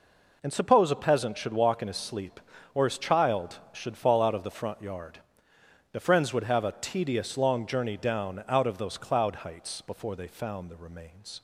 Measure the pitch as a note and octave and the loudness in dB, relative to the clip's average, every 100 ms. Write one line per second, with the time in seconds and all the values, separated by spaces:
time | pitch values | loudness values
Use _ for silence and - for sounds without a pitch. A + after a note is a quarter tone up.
0 | _ _ _ _ D3 - F3+ B3 E3 C#3 | _ _ _ _ -6 -4 6 8 8 2
1 | - B2+ A#2 G#2 A#2+ A2 A#2 A#2 G#2 F#2+ | 4 4 2 -4 -4 2 2 2 -4 -6
2 | - A2 F#2+ - _ - - C#3 C3 - | -6 -8 -8 -14 _ -20 -6 0 0 0
3 | - E3 D3 G#2 F2 - - - B2 A2 | 2 4 4 2 -4 -14 -18 -12 -10 0
4 | C3 A#2 A2+ G#2 F#2 - A2+ - G#2 F#2 | 4 4 4 0 -8 -6 -8 -6 -10 -10
5 | E2 - _ _ _ _ _ _ _ A#2 | -12 -18 _ _ _ _ _ _ _ -4
6 | - F3+ C#3 B2+ G#2+ A#2+ G#2+ - - F#3+ | 4 4 4 -2 2 0 0 -6 -6 -4
7 | D#3 A#2 - C3+ C3 B2 A2 B2+ A#2+ G2+ | 0 -2 -2 0 0 0 -2 -2 -2 -2
8 | A#2+ A2+ G2 F#2 - C3 B2 F#2+ G2 - | -2 -2 -4 -8 0 2 2 -2 -6 -8
9 | - B2+ A2 F#2+ F2 E2+ - - - F#2+ | -2 2 2 -2 -12 -14 -14 -14 -12 -10
10 | A2+ F#2 F2 - A2+ G2+ F2+ E2+ E2+ E2+ | -8 -8 -12 -8 -8 -8 -12 -14 -16 -16
11 | E2 F2+ G2+ - | -16 -20 -18 -16